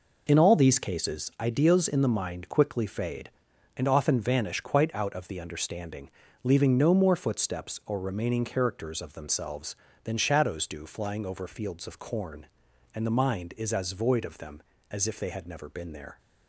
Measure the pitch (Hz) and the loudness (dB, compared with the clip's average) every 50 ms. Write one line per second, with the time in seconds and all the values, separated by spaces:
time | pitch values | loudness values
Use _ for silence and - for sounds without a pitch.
0 | _ _ _ _ _ - 147 151 160 190 226 165 139 131 127 - - - 90 82 | _ _ _ _ _ 4 6 8 8 8 8 8 8 6 6 4 -2 -4 -4 -4
1 | - 80 78 80 - - _ - 113 120 113 127 147 165 175 185 165 - - 139 | -4 -6 -6 -6 -10 -12 _ -4 -4 -2 0 4 4 6 6 4 2 0 0 2
2 | 139 127 113 104 92 90 90 90 87 _ - - 143 - - 120 110 101 - - | 2 2 2 0 -2 -4 -6 -8 -10 _ 2 2 2 2 2 -4 -4 -2 -2 -4
3 | 95 85 71 67 69 - _ _ _ _ _ _ _ _ _ - 127 135 135 143 | -4 -4 -4 -8 -10 -14 _ _ _ _ _ _ _ _ _ -2 0 4 4 4
4 | - - 135 120 98 127 131 131 110 90 - - - - - 143 156 160 - 104 | 4 4 2 2 2 2 0 0 0 -2 -6 -8 -4 0 2 2 2 2 0 -4
5 | 104 101 - 92 87 - 98 90 85 85 85 - - - 90 87 87 82 78 73 | -4 -4 -4 -8 -10 -8 -10 -8 -8 -8 -8 -8 -6 -6 -6 -8 -8 -8 -10 -12
6 | 69 - _ _ _ _ _ _ - 127 139 139 143 135 127 127 143 165 185 190 | -14 -16 _ _ _ _ _ _ 2 4 4 6 6 4 4 6 6 4 6 6
7 | 190 190 180 - - 120 104 - - - - 82 90 - - - _ - 104 95 | 4 4 2 2 0 -4 -2 -2 -4 -4 -4 -8 -8 -10 -12 -12 _ -6 -4 -4
8 | 92 95 92 104 113 120 120 120 120 113 - 131 127 120 - - 82 80 80 - | -4 -4 -2 -2 0 0 2 0 0 0 0 0 0 0 -2 -4 -10 -8 -8 -8
9 | 85 76 - 82 76 76 - - 85 76 73 73 73 - - _ _ _ _ _ | -10 -10 -12 -12 -6 -4 -4 -4 -4 -6 -8 -8 -10 -12 -14 _ _ _ _ _
10 | _ - 113 110 - - 143 151 151 117 82 80 82 - 78 76 76 - - - | _ -4 -2 -2 0 2 4 2 2 2 0 -4 -6 -6 -6 -10 -10 -12 -6 -6
11 | 107 101 101 107 104 95 92 - 92 87 - - 107 98 85 85 - - - _ | -4 -4 -4 -4 -6 -6 -6 -8 -10 -10 -8 -6 -6 -6 -6 -8 -12 -14 -12 _
12 | - - - 110 98 80 73 76 73 _ _ _ _ _ _ _ _ _ - 110 | -10 -6 -6 -6 -6 -6 -10 -14 -18 _ _ _ _ _ _ _ _ _ -6 -4
13 | 113 117 113 123 131 135 113 92 87 85 - - 113 110 110 98 92 90 95 90 | -2 0 2 2 2 2 0 -2 -6 -10 -8 -8 -4 -2 -2 -2 -2 -4 -4 -2
14 | 113 123 127 117 - - - - 80 76 73 73 - _ _ _ _ _ - 104 | 0 2 2 2 0 -6 -10 -12 -14 -14 -14 -16 -20 _ _ _ _ _ -6 -4
15 | - 110 104 - 104 92 - 98 87 85 87 90 - 73 _ - 87 87 76 73 | -4 -4 -4 -6 -8 -6 -6 -8 -10 -10 -12 -12 -12 -12 _ -10 -10 -10 -10 -12
16 | 71 71 - _ _ _ _ _ _ | -14 -16 -16 _ _ _ _ _ _